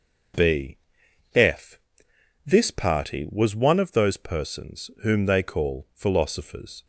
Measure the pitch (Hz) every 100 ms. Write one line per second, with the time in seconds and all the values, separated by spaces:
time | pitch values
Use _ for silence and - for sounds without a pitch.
0 | _ _ _ - 85 76 67 - _ _
1 | _ _ _ 123 101 - - - _ _
2 | _ _ _ _ 143 196 233 - 95 76
3 | - 69 73 98 110 107 131 175 190 117
4 | 104 - - 82 71 - - - - -
5 | 113 104 98 95 95 - 71 67 - _
6 | 104 90 76 - - - 95 -